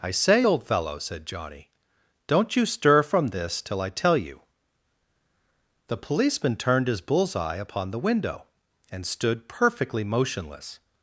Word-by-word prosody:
"I 90 - -4
say, 200 - +5
old 190 -9 +3
fellow," 75 0 -2
said 80 +1 -8
Johnny, 75 -3 -11 0.6
"don't 180 +10 +2
you 245 -2 +4
stir 150 -10 +5
from 150 -2 +1
this 85 -4 -4
till 100 -2 -6
I 95 - -3
tell 170 - +3
you." 75 - -7 1.5
The - - -3
policeman 150 - 0
turned 125 +3 +1
his 115 -7 -1
bull's 185 - 0
eye 80 +1 -4
upon 100 -1 -7
the 115 - -6
window, 220 - -2 0.5
and 95 -1 -10
stood 115 +4 -2
perfectly 240 - 0
motionless. 105 - -4
115 Hz, 150 wpm, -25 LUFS, -, 1.5 s, say